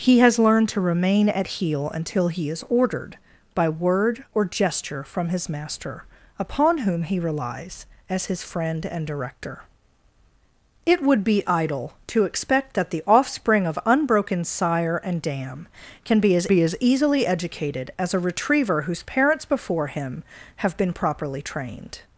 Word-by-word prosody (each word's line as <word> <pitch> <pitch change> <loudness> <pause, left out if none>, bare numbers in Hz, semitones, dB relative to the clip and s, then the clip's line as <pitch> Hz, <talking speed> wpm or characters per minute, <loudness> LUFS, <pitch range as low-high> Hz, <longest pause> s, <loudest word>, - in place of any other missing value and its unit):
He 255 -1 +7
has 240 -1 +7
learned 220 0 +6
to 205 - -2
remain 185 +4 +3
at 195 -1 -3
heel 150 -4 -2
until 175 +2 -1
he 165 -3 -4
is 160 +1 -6
ordered 250 +1 0 0.4
by 170 -3 +2
word 190 +10 0
or 210 -1 +2
gesture 175 -7 -2
from 175 +3 -5
his 180 0 -3
master, 150 -2 -8 0.3
upon 315 +3 +2
whom 185 -8 -1
he 185 +3 -2
relies 160 +1 -6 0.2
as 185 0 -2
his 185 -3 -4
friend 160 -1 -4
and 170 -5 -5
director. 145 -4 -8 1.3
It 345 -3 +4
would 275 -7 +4
be 210 -2 +2
idle 160 -5 -1
to 225 -2 +2
expect 265 +8 0
that 185 -4 -1
the 165 -4 -5
offspring 220 -3 +4
of 160 - -4
unbroken 220 - +3
sire 170 -1 0
and 175 -3 -3
dam 140 +1 -7 0.4
can 225 -2 +3
be 210 -3 +5
as 175 0 +1
be 190 -4 +5
as 165 +1 +2
easily 270 +1 +3
educated 160 -7 -4
as 180 0 -2
a 190 - +2
Retriever 180 - +1
whose 170 +2 -5
parents 295 +4 +2
before 180 - -1
him 140 +1 -8 0.3
have 195 -6 -2
been 185 -4 0
properly 145 -4 -3
trained. 135 -5 -9
180 Hz, 160 wpm, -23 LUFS, 160-220 Hz, 1.3 s, He